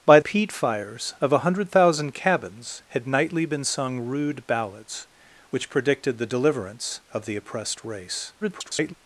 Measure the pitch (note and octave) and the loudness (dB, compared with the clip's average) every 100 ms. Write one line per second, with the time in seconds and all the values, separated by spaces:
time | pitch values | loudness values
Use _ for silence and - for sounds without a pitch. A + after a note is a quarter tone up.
0 | - D3+ - G3+ G#3+ - C3 G#2+ G2+ A2+ | 10 8 8 0 0 -2 -2 -2 -6 -10
1 | - - C#3 C#3 D#3 F#3 G3+ F#3+ F3+ D3+ | -10 -2 2 4 2 0 2 6 6 4
2 | D3 - F#3+ F3 F2+ G#2+ A#2+ - _ C3+ | -4 0 2 2 -2 -12 -14 -16 _ -6
3 | A#2+ C3+ D#3 E3 D#3+ D3 C3+ - C3 B2+ | 0 0 0 -2 -2 -2 -4 -4 -4 -4
4 | A#2+ C#3 D3 C3 A#2+ A#2 G#2+ G#2 A2 - | -4 -4 -4 -6 -2 -2 -2 -8 -14 -16
5 | - _ - - - C3 - C#3+ B2 C#3 | -16 _ -20 -20 -8 -6 -2 0 2 0
6 | C#3+ A2+ A2+ B2+ D3 C3+ F#2+ A2+ - - | -2 -4 -4 0 2 0 -6 -10 -10 -10
7 | _ A2+ A2 G#2 - A#2 G#2 - A2+ G#2 | _ -8 -6 -8 -6 -8 -8 -8 -10 -12
8 | F2+ - - _ G#3 - - - D3+ F3 | -10 -10 -10 _ -8 -6 -8 -4 -4 -6